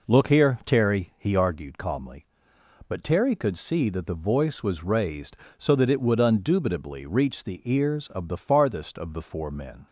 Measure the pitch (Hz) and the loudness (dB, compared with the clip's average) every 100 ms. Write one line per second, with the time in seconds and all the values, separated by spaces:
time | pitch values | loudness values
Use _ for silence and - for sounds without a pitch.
0 | - 123 - 147 143 123 - 123 104 101 | 4 4 6 4 4 2 2 4 4 0
1 | 90 _ 104 98 92 76 71 - 92 69 | -4 _ 0 2 2 0 -12 -8 -6 -6
2 | 64 67 _ _ _ _ _ _ - 95 | -10 -16 _ _ _ _ _ _ -10 -8
3 | - 170 269 233 107 90 - 170 117 92 | -2 0 0 0 -2 -4 -4 0 0 -2
4 | 85 82 85 127 156 - 104 80 87 110 | -4 -4 0 0 0 -2 -4 -4 -2 0
5 | 92 73 71 - - _ - 143 123 135 | 0 -6 -12 -18 -20 _ 0 4 4 2
6 | 123 117 120 110 98 185 127 85 71 69 | 2 4 4 2 2 0 0 -4 -6 -12
7 | 71 104 139 - - 90 120 135 143 151 | -2 0 0 -2 -10 -8 -2 0 0 -4
8 | - 95 85 87 - 143 139 95 76 - | -6 -8 -6 -8 2 4 4 0 -10 -10
9 | 82 78 - 82 76 71 65 58 - | -8 -8 -8 -8 -6 -8 -12 -16 -20